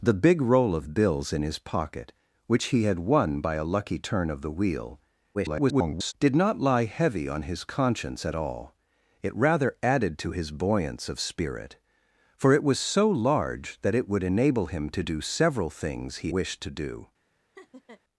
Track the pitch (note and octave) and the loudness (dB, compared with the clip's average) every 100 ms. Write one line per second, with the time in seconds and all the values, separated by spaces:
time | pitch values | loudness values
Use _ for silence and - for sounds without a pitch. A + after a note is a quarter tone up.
0 | G2 G2 D#3+ F3 A#2+ B2+ A#2+ D#2+ D2 E2 | 4 6 6 6 6 4 4 0 -2 2
1 | G#2 C#2+ C#2+ D#2 D2+ D2+ - G2 D2+ C2 | 2 2 -2 -2 -2 -4 -4 -4 -4 -8
2 | A#1 _ _ _ - A#2+ - B2 G#2+ E2+ | -14 _ _ _ -2 0 2 2 2 0
3 | F2 D3 F#2 C#2+ D#2+ D#2 D#2+ G2 - E2 | 2 2 2 0 -2 -2 -2 -2 -2 -6
4 | - G#2 E2 C#2+ D#2 D#2+ G2+ C#2 A#1 C2 | -2 -2 -2 -4 -6 -2 -2 -2 -8 -16
5 | _ _ _ G2+ E2+ D3+ C3+ C#3 E2 D#2+ | _ _ _ -6 -4 0 2 2 0 -2
6 | - - C#3+ C#3 G3 E3+ C3+ B2 A2+ - | -8 0 2 4 2 0 0 2 0 0
7 | E3 F#2+ C#2 D2 D2+ E2+ - - B2+ A2+ | 0 0 -4 -4 -4 -8 -6 0 0 0
8 | C2+ C2 E2 D#2 D2 A#1+ A#1 _ _ _ | -4 -6 -4 -2 -4 -6 -12 _ _ _
9 | _ _ G2 - C#3+ E3 B2 - A#2+ C3+ | _ _ -6 2 2 4 0 0 2 2
10 | G2 D2+ F2 F2+ D#2 D2 F#2 G#2+ D2+ B1 | 2 -2 -4 -4 -6 -2 2 2 0 -4
11 | - C#2 - - D#2 A#1 G#1 - _ _ | -8 -6 -6 -4 -4 -4 -12 -18 _ _
12 | _ _ _ _ C#3 C#3 D3 B2+ - G3 | _ _ _ _ 6 6 4 0 2 4
13 | G#3+ E3 A#2 C#3+ C#2+ B1 C#2 - - A#2 | 4 4 2 2 0 -6 -10 -4 0 0
14 | G2 G2+ F2+ F#2+ C#3+ A#2+ E2+ E2 D2+ G2 | 0 0 2 4 4 2 -2 -2 -4 -4
15 | E2+ D#2 - - D#3+ B2+ D#2+ - D#2+ B1 | -2 -4 -4 0 2 2 -4 -4 -6 -6
16 | B1+ - E2 F2+ E2+ - - C#2+ C#2+ A1+ | -8 -6 -4 -2 -4 -6 -10 -8 -8 -8
17 | A1+ _ _ _ _ - - C4 - G#3+ | -14 _ _ _ _ -20 -20 -20 -20 -20
18 | _ | _